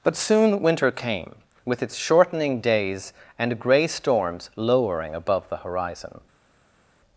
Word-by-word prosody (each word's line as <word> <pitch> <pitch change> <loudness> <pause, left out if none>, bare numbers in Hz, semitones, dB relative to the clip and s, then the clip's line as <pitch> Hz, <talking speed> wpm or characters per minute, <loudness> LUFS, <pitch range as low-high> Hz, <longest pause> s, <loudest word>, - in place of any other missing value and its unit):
But - - +1
soon 215 -3 +3
winter 160 -5 +3
came 115 -8 -6 0.3
with 125 0 -3
its - - -6
shortening 160 -7 +3
days 100 -4 -1 0.3
and 120 0 -2
gray 135 +7 +4
storms 85 - -2
lowering 110 -9 0
above 85 0 -3
the - - -6
horizon. 90 -1 -8
120 Hz, 125 wpm, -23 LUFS, 95-155 Hz, 0.3 s, gray